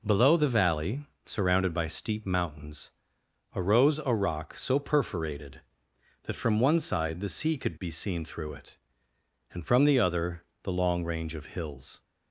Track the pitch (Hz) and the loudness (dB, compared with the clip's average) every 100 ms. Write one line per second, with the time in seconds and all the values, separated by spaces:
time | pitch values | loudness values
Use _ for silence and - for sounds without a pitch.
0 | 107 101 131 165 147 117 90 78 80 135 | 4 6 6 6 4 4 2 2 -2 -4
1 | 147 _ - - 92 92 92 85 80 - | -8 _ -8 0 2 4 2 0 -4 -4
2 | - 107 104 92 85 76 73 73 - _ | -4 -4 0 0 -2 -6 -12 -12 -14 _
3 | _ _ _ _ _ 101 90 113 143 147 | _ _ _ _ _ -4 2 4 4 2
4 | 135 113 95 78 80 - - 135 - 147 | -2 0 0 -2 -8 -10 -2 -2 2 0
5 | - 90 80 71 71 67 _ _ _ _ | 0 -4 -4 -6 -10 -16 _ _ _ _
6 | _ _ - - 117 107 131 165 - 85 | _ _ -8 -2 0 2 4 2 0 0
7 | 80 85 98 - 156 151 - 78 87 78 | -2 -2 -4 -2 -2 -2 -4 -4 -6 -4
8 | 104 85 78 - 78 69 - - _ _ | -2 -2 -4 -6 -6 -8 -14 -20 _ _
9 | _ _ _ _ _ 92 - 123 147 135 | _ _ _ _ _ -10 0 4 4 4
10 | 92 85 85 85 _ _ - 90 90 87 | 2 2 -2 -6 _ _ -4 0 2 2
11 | 85 82 80 80 71 90 80 69 - - | 0 -2 -4 -6 -8 -6 -6 -8 -14 -16
12 | _ _ _ | _ _ _